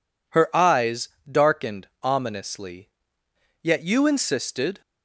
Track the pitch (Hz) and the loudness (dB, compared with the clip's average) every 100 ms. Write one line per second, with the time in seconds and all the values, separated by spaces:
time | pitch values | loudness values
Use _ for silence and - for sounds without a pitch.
0 | _ _ _ 165 160 156 180 139 117 117 | _ _ _ 2 2 4 4 4 0 -4
1 | - _ - 139 147 151 117 101 - _ | -12 _ -2 2 4 2 -6 -8 -14 _
2 | 131 135 120 104 - - 95 90 101 _ | -2 -2 -2 -8 -12 -12 -12 -14 -20 _
3 | _ _ _ _ _ _ 160 156 165 240 | _ _ _ _ _ _ -2 -2 0 2
4 | 294 285 - 123 - - 143 196 _ _ | 2 0 -2 -4 -6 -6 -6 -6 _ _